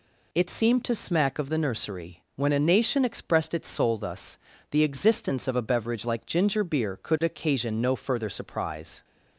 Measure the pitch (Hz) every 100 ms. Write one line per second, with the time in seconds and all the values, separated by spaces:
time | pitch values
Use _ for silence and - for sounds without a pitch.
0 | _ _ _ 170 175 - 226 247 - 233
1 | - 170 139 - 139 156 151 113 - 92
2 | 85 87 _ - 143 143 151 190 226 285
3 | 254 - - 160 - 165 - - 120 110
4 | 101 87 - - _ - _ 151 151 139
5 | 214 220 - 131 - 123 113 120 113 117
6 | 120 113 - 170 202 214 180 147 104 95
7 | - 156 165 - 160 131 117 110 123 131
8 | - 120 107 - - 113 87 78 80 -
9 | _ _ _